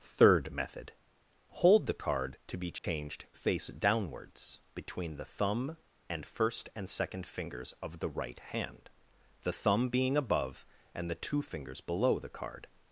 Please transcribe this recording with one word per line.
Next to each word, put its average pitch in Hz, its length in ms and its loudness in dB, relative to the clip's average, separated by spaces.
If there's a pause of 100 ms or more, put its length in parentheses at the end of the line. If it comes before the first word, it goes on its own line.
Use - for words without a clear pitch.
Third 90 500 8
Method. 67 420 -6 (560)
Hold 180 360 6
the 90 100 -2
card 67 520 -2
to - 100 -6
be 90 160 -4
changed 73 640 -6
face - 340 0
downwards 92 920 -2 (140)
between 80 440 -6
the 71 80 -6
thumb 120 500 -2 (320)
and 85 160 -4
first - 540 -2
and 98 120 -4
second 92 380 -4
fingers 64 460 -8 (100)
of 82 160 -8
the 85 100 -2
right 69 300 -4
hand, - 520 -8 (520)
the 87 100 0
thumb 107 360 4
being 127 280 2
above 80 480 0 (300)
and 87 160 -2
the 82 80 -2
two - 240 -2
fingers 67 380 -8
below 98 400 0
the - 80 -10
card. 58 400 -10 (240)